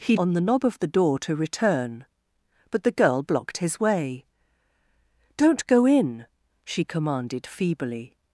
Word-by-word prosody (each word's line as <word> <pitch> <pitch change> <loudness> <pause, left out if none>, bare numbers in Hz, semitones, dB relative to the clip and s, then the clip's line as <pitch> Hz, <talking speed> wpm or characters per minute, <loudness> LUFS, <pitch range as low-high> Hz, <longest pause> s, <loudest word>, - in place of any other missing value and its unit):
He 235 -4 +3
on 180 -1 +1
the 175 - +1
knob 250 +8 +1
of 240 -5 0
the 180 - -2
door 155 -4 +2
to 160 - -4
return, 150 - -2 0.6
but 225 - -3
the 245 - +4
girl 130 - +3
blocked 140 - -3
his 170 -2 -3
way. 155 - -1 1.1
"Don't 305 -1 +4
go 245 -1 +6
in," 140 - +3 0.4
she 170 - -3
commanded 135 -6 -4
feebly. 130 -10 -5
170 Hz, 150 wpm, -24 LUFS, 130-220 Hz, 1.1 s, go